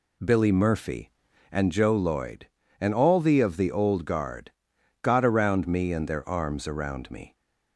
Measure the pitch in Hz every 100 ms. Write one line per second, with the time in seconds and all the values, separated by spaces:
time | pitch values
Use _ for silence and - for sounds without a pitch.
0 | _ _ 90 117 110 95 107 107 - 60
1 | - _ _ _ _ 98 98 101 110 110
2 | 87 73 62 55 - _ _ _ 101 107
3 | 151 185 156 143 110 85 92 101 104 98
4 | 76 82 67 60 - _ _ _ _ _
5 | 123 123 123 110 104 98 90 90 90 82
6 | 78 76 - 87 76 73 78 76 71 67
7 | 62 53 - _ _ _ _